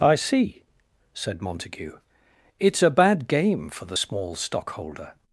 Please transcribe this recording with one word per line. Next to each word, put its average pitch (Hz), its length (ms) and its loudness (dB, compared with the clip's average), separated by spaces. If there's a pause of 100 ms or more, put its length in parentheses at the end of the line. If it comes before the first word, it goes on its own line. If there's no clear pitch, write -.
"I 151 140 6
see," - 480 0 (500)
said 92 300 -8
Montague. 90 560 -10 (600)
"It's 196 220 2
a 175 80 6
bad 180 380 4
game 151 420 0
for - 160 -14
the 90 140 -4
small 90 400 -4
stockholder." 78 760 -8 (180)